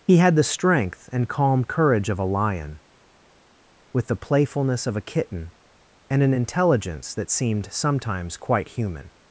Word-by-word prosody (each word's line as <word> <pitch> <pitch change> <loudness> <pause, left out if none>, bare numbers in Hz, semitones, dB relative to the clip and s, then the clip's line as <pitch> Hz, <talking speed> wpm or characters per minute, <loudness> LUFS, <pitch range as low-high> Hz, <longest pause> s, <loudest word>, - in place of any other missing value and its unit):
He 185 -2 +7
had 180 0 +7
the 155 - +6
strength 145 - +1
and 125 -2 -1
calm 135 -3 +2
courage 125 -8 +2
of 105 - -2
a 95 - -2
lion, 95 -6 -2 1.1
with 125 -3 -1
the - - -1
playfulness 140 -3 0
of 120 -4 -3
a - - -3
kitten, 95 - -6 0.6
and 135 +1 +2
an 135 -1 +4
intelligence 120 - 0
that - - -6
seemed 105 -5 -1
sometimes 115 - -2
quite - - -1
human. 95 - -7
120 Hz, 155 wpm, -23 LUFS, 100-140 Hz, 1.1 s, He